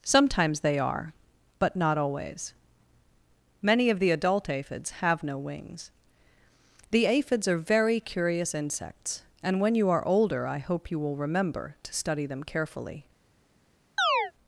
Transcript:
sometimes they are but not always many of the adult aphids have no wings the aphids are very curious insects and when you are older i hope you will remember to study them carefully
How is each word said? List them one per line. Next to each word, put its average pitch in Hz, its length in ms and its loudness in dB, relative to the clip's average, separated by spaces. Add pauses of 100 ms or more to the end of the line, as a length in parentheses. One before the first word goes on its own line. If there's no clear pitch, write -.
sometimes 180 560 4
they 147 200 2
are 135 340 -4 (460)
but - 160 2
not 156 220 2
always - 560 -6 (1080)
many 233 280 4
of 202 100 0
the 185 120 4
adult 185 380 0
aphids 135 420 -6 (100)
have 170 220 0
no 143 140 -6
wings 143 540 -12 (960)
the 226 160 4
aphids 240 420 2
are 180 100 2
very 220 420 2
curious 170 560 -2
insects - 680 -8 (200)
and 190 180 0
when 220 140 2
you 208 140 2
are 170 160 2
older 170 420 2
i 139 100 -4
hope 165 340 -4
you 160 80 -2
will 147 160 -2
remember 151 680 -2
to - 100 -14
study 147 320 -4
them 135 180 -8
carefully 156 640 -8 (1400)